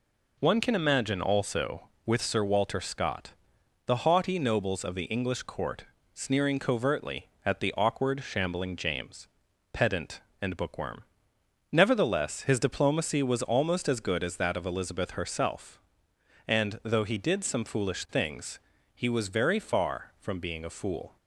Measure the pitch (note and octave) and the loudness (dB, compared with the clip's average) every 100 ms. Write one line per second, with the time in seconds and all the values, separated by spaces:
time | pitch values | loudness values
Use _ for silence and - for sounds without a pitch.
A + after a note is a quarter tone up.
0 | _ _ _ _ D3 A3 - G#3+ D3+ C#3 | _ _ _ _ 2 4 2 2 4 4
1 | G#2 F#2+ F2+ G2+ G2 E2+ A#1+ - - _ | 2 0 2 2 2 -2 -2 -6 -14 _
2 | - A2+ - A2+ G2+ G2+ G2 F#2+ - - | -2 0 0 0 2 2 2 -4 -6 -2
3 | E2 B1 - _ _ _ _ _ - B2 | -2 -2 -12 _ _ _ _ _ -2 2
4 | D#3+ F3+ F3+ F#3 B2+ A2 F#2+ F#2+ F2+ F2+ | 4 4 2 0 2 2 0 -2 -4 -4
5 | E2+ A#2 B2 B2 - - D#2+ - - _ | -4 -2 -2 -4 -6 -4 -4 -6 -14 _
6 | _ - - C3+ C#3+ C#3 - A#2+ C3 D3 | _ -14 0 2 2 0 0 2 2 0
7 | C#2+ C2 - _ G2 F#2+ G2+ - G#2+ - | -4 -8 -10 _ -2 0 -2 2 2 2
8 | C3+ C3+ B2+ G#2 F#2 F2 F#2 F2 E2+ C2+ | -2 -2 -2 0 0 0 -4 -2 -2 -4
9 | G#1+ - - _ _ _ _ - A#2 F#2+ | -8 -14 -20 _ _ _ _ 0 2 2
10 | - - _ _ G2 F2+ F2 - C2+ - | -4 -14 _ _ -4 -2 -6 -4 -8 -8
11 | - _ _ _ _ _ _ D3+ G3+ A#3+ | -18 _ _ _ _ _ _ 6 6 6
12 | C#3+ F2 D2 - - B2+ C3 - C#3+ D#3 | 4 2 0 -2 0 2 2 2 2 2
13 | - D3 C3 A#2+ B2 A#2+ D#3+ F3 - A#2+ | 0 0 0 0 2 2 2 0 0 -2
14 | G#2 F2 F2+ - F2+ F2+ F2+ F2+ F2+ F2+ | 0 -2 -2 -2 -2 0 -2 -4 -4 -4
15 | F2+ - F2 - B2+ - - - _ _ | -4 -4 -6 -2 -2 -2 -14 -20 _ _
16 | _ _ _ _ - A2 G#2 G#2+ A2+ A2+ | _ _ _ _ 0 0 0 -4 0 0
17 | G#2 G#2+ D3+ G3 - B2+ A2+ A2+ G2 F2+ | 2 -2 0 -2 -2 -4 -2 -2 -2 -4
18 | - C#3 E2 C2 - - _ _ _ _ | -2 -2 -2 -4 -12 -16 _ _ _ _
19 | B2 A#2 G2+ A2 C#3 G#3 - G#2+ D#2+ B1+ | 0 0 0 0 2 0 0 0 0 -2
20 | - _ - F#2 E2+ D#2+ E2 - G2+ D#2+ | -10 _ -8 -6 -4 -6 -8 -6 -4 -4
21 | G1+ _ | -8 _